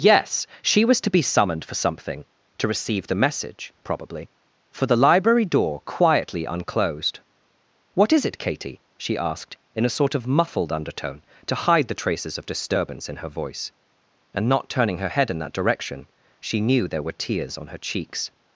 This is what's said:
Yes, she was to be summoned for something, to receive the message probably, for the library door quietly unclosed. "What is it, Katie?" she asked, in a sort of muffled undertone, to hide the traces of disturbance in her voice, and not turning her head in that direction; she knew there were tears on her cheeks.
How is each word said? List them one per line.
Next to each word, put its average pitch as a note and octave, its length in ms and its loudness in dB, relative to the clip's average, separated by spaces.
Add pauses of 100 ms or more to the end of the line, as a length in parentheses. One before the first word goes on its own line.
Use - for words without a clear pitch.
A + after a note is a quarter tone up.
Yes, - 440 4 (160)
she - 200 4
was A#3 180 4
to - 100 0
be F3+ 100 4
summoned F2+ 420 2
for - 120 -12
something, D#2+ 500 -4 (320)
to - 100 0
receive G#2+ 380 -2
the F#2 160 0
message - 500 -4 (120)
probably, D#2+ 420 -6 (460)
for - 160 -2
the A#2 160 6
library F#3+ 420 4
door F#2 400 0
quietly C#3 580 2
unclosed. E2+ 760 -2 (720)
"What G#3 180 4
is D4+ 140 4
it, - 140 -4
Katie?" - 420 -6 (160)
she - 180 -2
asked, D#2+ 420 -6 (180)
in A2+ 100 2
a B2 120 -2
sort C#3 180 2
of B2 100 -4
muffled B2 480 0
undertone, D2+ 480 0 (240)
to - 180 -2
hide E3 240 6
the G#2+ 140 -6
traces E2+ 380 0
of - 80 -12
disturbance F2 600 -2
in D2 80 -8
her E2 120 -8
voice, D2 420 -8 (600)
and A2 160 0
not C3+ 220 0
turning G#2+ 260 2
her F#2 120 -4
head C3+ 200 0
in F2 80 -4
that D#2 160 -8
direction; F#2 560 -4 (300)
she - 220 -4
knew A2+ 260 2
there D#2+ 160 -4
were D#2+ 220 -8
tears E2 300 -4
on D2 120 -12
her F2 100 -12
cheeks. - 540 -8 (240)